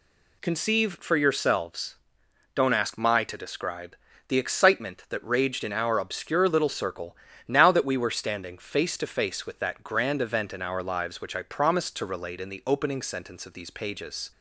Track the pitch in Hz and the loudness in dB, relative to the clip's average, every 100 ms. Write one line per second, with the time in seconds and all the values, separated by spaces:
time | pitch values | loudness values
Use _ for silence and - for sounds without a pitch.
0 | _ _ _ _ - 170 - 220 220 175 | _ _ _ _ -2 -2 0 2 0 -4
1 | - 160 143 - 135 101 85 - - - | 0 4 4 4 2 2 0 -8 -10 -12
2 | _ _ _ _ _ - 131 113 101 - | _ _ _ _ _ 2 4 4 0 2
3 | 117 117 110 101 92 - 92 87 87 - | 4 4 2 -6 -10 -6 -6 -6 -12 -18
4 | _ - _ 131 127 - 190 196 107 90 | _ -20 _ 0 0 6 6 6 -6 -12
5 | - 107 - 123 135 127 107 104 117 110 | -10 -8 -2 0 0 -2 -4 -2 0 0
6 | 95 - - 160 185 160 147 - 95 - | 0 -8 -2 2 2 2 0 0 -4 -4
7 | 85 - - - - 131 170 175 135 131 | -12 -12 -20 -20 0 6 8 6 2 0
8 | 120 - 107 104 92 90 - 143 170 - | 0 -2 -4 -4 -6 -14 -2 0 0 -2
9 | - - 104 - - - 92 - - 110 | -4 -2 -2 -2 -10 -4 -6 -6 -4 -2
10 | 127 143 117 113 101 95 90 92 92 90 | 0 0 0 0 -2 -6 -4 -4 -2 -2
11 | 87 - 104 92 - - 147 180 - - | -4 -8 -8 -8 -8 0 2 2 -2 -6
12 | 98 92 87 90 95 98 - 139 143 135 | -4 -4 -6 -8 -10 -6 0 0 0 -4
13 | - 90 85 90 95 90 85 - 107 101 | -6 -8 -10 -14 -14 -14 -14 -8 -8 -6
14 | 82 - - _ | -10 -10 -12 _